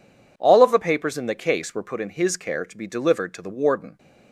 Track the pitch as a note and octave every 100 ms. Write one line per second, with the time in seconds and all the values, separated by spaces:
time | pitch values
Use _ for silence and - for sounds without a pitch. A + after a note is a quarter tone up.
0 | _ _ _ _ C#3 G3+ B3+ A#3 F3 D3+
1 | D3+ C#3+ A#2+ G#2+ E3 G2+ - A2 G#2 A#2
2 | G2+ G2+ F3+ F3+ - D#2 F#2 G#2 G#2+ A#2+
3 | D3 D#3 F#2 - F#2+ A2+ C#3+ B2 - -
4 | _ _ _